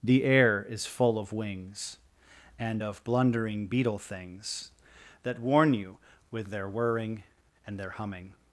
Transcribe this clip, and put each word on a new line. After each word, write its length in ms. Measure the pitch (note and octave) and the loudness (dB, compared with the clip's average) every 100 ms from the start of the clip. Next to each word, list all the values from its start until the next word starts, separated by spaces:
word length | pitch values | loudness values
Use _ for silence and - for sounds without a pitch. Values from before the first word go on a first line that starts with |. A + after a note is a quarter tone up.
The 200 | A2 B2+ | 6 4
air 420 | C3+ C3+ A#2+ G2+ - | 6 6 6 4 -4
is 160 | A2 | -10
full 340 | - - A#2+ A2 | -10 2 2 2
of 120 | G2+ | -4
wings, 640 | G#2+ G#2+ F#2+ F#2 G#2 - - _ _ _ - - - | -6 -6 -8 -12 -12 -14 -14 _ _ _ -20 -20 -8
And 240 | A2+ A2 | -4 -2
of 220 | G#2+ G2 | -4 -6
blundering 640 | - B2 B2+ A#2 A2 G#2 G2+ | 0 4 4 2 -2 -4 -2
beetle 320 | B2 A#2+ G2+ | 0 0 -2
things 720 | - F#2+ F2+ F#2+ G#2+ - - _ _ - - - | -8 -12 -10 -12 -10 -10 -12 _ _ -20 -20 -10
That 160 | B2 A#2 | -8 -4
warn 340 | A#2+ D3 D#3 | 4 6 6
you 240 | A#2 F#2+ G2+ _ _ _ | 4 -2 -14 _ _ _
with 200 | A2+ G2 | -8 -6
their 180 | G#2 G2 | -6 -6
whirring 540 | G#2+ A#2 A2+ A2 A2 - _ _ _ - | -2 0 0 -4 -8 -12 _ _ _ -12
and 120 | G2+ | -10
their 120 | F#2+ | -8
humming. 420 | - G#2+ F#2 F#2+ - _ | -8 -8 -10 -14 -20 _